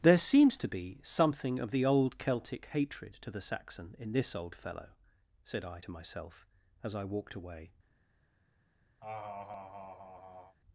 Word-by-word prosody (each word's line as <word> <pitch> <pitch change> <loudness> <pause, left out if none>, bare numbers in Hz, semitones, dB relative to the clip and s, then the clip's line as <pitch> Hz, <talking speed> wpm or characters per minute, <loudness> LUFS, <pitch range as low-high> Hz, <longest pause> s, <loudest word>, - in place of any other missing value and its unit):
"There 170 +2 +11
seems 275 +9 +8
to - - -3
be 95 +5 -8
something 150 -6 +2
of 120 - -4
the 130 +1 +2
old 135 -1 +4
Celtic 125 -4 -3
hatred 145 -2 -3
to - - -10
the - - -8
Saxon 85 - -8
in 110 -2 -8
this 135 -1 0
old 85 0 -8
fellow," - - -11 0.5
said - - -6
I 90 -1 -10
to 90 +1 -13
myself, 80 +2 -10 0.4
as 110 -1 -5
I 100 - -4
walked 100 +1 -6
away. 85 -3 -13
120 Hz, 140 wpm, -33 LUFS, 90-140 Hz, 0.5 s, There